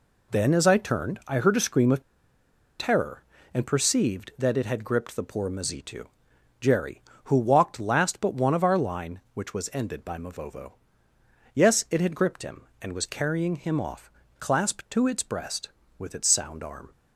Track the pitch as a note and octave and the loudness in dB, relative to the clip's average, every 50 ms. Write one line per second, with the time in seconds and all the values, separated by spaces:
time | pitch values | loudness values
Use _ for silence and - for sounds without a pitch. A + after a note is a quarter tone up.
0 | _ _ _ _ _ _ - G#2 G#2 C3 E3 E3+ E3 F#3 F#3+ G#3 G#3+ - A#2+ F2 | _ _ _ _ _ _ 0 2 4 4 4 6 6 6 4 4 2 0 -2 -2
1 | - G#2+ F#3 - - - C3+ B2 A2+ G3 G#3 A#3+ - - - C#3 A#2+ B2 C3 C3 | 0 -4 -6 -8 -8 -4 -2 4 4 4 4 4 -2 2 2 4 4 4 4 2
2 | _ _ _ _ _ _ _ _ _ _ _ _ _ _ _ - - - A#3+ D3+ | _ _ _ _ _ _ _ _ _ _ _ _ _ _ _ -6 0 2 2 2
3 | E2+ C#2+ - - _ _ _ - - _ - B2 B2+ - - C#3 - - - C4 | 2 -2 -8 -16 _ _ _ -20 -20 _ -4 -4 -2 0 -2 0 0 2 2 2
4 | G3 A#2+ F#2+ F#2 - - - - C3 B2+ A#2 C3+ A#2+ G#2 B2+ A2 G#2+ - A#2+ A#2+ | 2 2 0 -4 -10 -14 -6 -2 0 0 2 0 -2 -2 -4 -6 -2 -2 -2 -2
5 | A2+ - - - F#2+ - - A2 G2 F#2 F#2+ F#2+ F2 - D#2+ C#2 - - - - | -2 -2 -8 -8 -8 -6 -4 -4 -4 -4 -4 -4 -6 -6 -8 -8 -12 -12 -12 -12
6 | A#1+ - _ _ _ _ _ _ _ _ _ _ - C3 B2+ G2 D2 C2 - - | -14 -16 _ _ _ _ _ _ _ _ _ _ 4 4 4 4 2 -6 -10 -14
7 | _ - - - _ - D3 B2+ A2+ A2 C3+ D3+ E3+ - - - G#2 G#2 A#2 D3 | _ -20 -20 -20 _ 2 2 2 4 6 6 6 4 4 -2 -8 -2 0 2 2
8 | F3+ F3+ - - - G3 - C3 C3 C3 D#3 E3+ F3+ F3+ F#3+ F#3+ C3+ F#2 F2 F2+ | 2 0 -2 -2 -2 -2 0 0 0 2 2 2 2 2 2 2 0 -2 -4 -6
9 | F2 E2 F2+ F#2 _ _ _ A2 F#2+ - - G2 F#2 - - C#3 A#2 E2+ E2 C#2+ | -8 -8 -12 -14 _ _ _ -8 -8 -6 -6 -6 -8 -6 -6 -6 -4 -4 -6 -10
10 | - - E2+ E2 E2+ F2 - - D2+ D2 - - C2+ C2+ _ _ _ _ _ _ | -8 -10 -10 -8 -10 -10 -10 -10 -12 -10 -12 -14 -14 -14 _ _ _ _ _ _
11 | _ _ _ _ _ _ _ _ _ _ _ C3+ E3+ A3+ A3+ - - _ E3+ D#3+ | _ _ _ _ _ _ _ _ _ _ _ 4 6 6 6 2 -2 _ -2 0
12 | F3+ F3+ D#3+ - F#3 F#3 - - - C2+ - - - _ _ _ - F#2+ F2 D#2+ | 0 0 0 0 -2 -2 -2 -6 -12 -12 -12 -14 -20 _ _ _ -10 -8 -6 -6
13 | - - - - D3 D3+ D#3+ E3 E3+ F3 F3 C#3+ - E3 D#3 D3 G2 D2+ - - | -6 -8 -4 -4 -2 -2 0 -2 -2 -2 -2 -4 -2 -2 -2 0 -2 -4 -8 -12
14 | - - _ _ _ _ _ _ - - C3+ C#3+ G3 G#3 - - - _ - A3+ | -18 -20 _ _ _ _ _ _ -2 0 0 2 0 -2 -4 -8 -16 _ -2 0
15 | B3+ B3+ B3+ - - _ - F2 - - - - - - _ _ _ _ _ _ | 0 0 -2 -4 -6 _ -6 -8 -6 -8 -10 -10 -10 -14 _ _ _ _ _ _
16 | F#2+ - - - - - - - D2+ D2+ D#2+ D#2 D2 D2+ C#2+ C#2 - - _ _ | -12 -10 -8 -4 2 2 2 2 0 -8 -10 -10 -10 -10 -12 -14 -16 -18 _ _
17 | _ _ _ | _ _ _